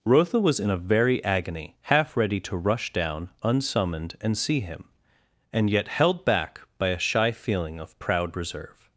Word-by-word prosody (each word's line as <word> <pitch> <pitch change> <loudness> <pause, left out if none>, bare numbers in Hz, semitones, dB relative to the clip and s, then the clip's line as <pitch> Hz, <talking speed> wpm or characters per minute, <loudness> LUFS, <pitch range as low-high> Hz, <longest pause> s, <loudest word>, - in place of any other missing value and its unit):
Rotha 165 - +5
was 165 -10 +3
in 105 - 0
a 95 - 0
very 110 +7 +2
agony, 90 -5 -3
half 150 0 +3
ready 105 -3 +1
to 95 0 -6
rush 105 +6 -1
down, 85 0 -3
unsummoned, 100 -10 -1
and 110 -1 -1
see 140 +6 +1
him; 80 -5 -11 0.7
and 110 -2 +2
yet 105 0 +1
held 180 +1 +2
back 90 -7 0 0.2
by 95 - 0
a 90 -1 -1
shy 115 +4 +2
feeling 85 -8 -4
of - - -15
proud 85 -1 -1
reserve. 85 -2 -8
105 Hz, 175 wpm, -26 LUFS, 85-120 Hz, 0.7 s, Rotha